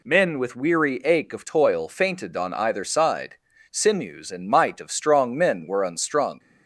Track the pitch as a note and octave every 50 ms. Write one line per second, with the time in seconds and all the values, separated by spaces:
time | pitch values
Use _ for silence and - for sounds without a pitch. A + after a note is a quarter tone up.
0 | _ A#2+ D3+ F#3+ G3 F3 D#3 C3 B2+ A#2 - A#2+ C3 E3 E3+ E3 D#3 C#3+ C3 -
1 | - D3+ E3+ D#3 - _ - G#2 - - - D#3+ C#3+ A2+ F2+ E2 D#2+ D#2 - -
2 | - F#3+ F2+ - G#2+ F2+ E2 F2+ F2 F#2 - - A2 A2+ G2+ G2 F#2 - - D3+
3 | D#3+ D3+ G#2 C#2+ C2 - - _ _ _ _ _ _ _ - - - G#3 A3 F#3
4 | B2 F2 D2 D2+ D#2 - F#2+ F2+ F2+ G2 B2 D#3+ D#3 A2 F2 - D#2+ - - -
5 | - D3+ D3 C#3+ C3 A#2+ A#2+ D3 F3+ D#3+ A2+ F2 D#2 D#2 F#2+ G2 G2 F2+ E2+ E2
6 | - - - D3 C3 G2+ D2+ C2 _ _ _ _ _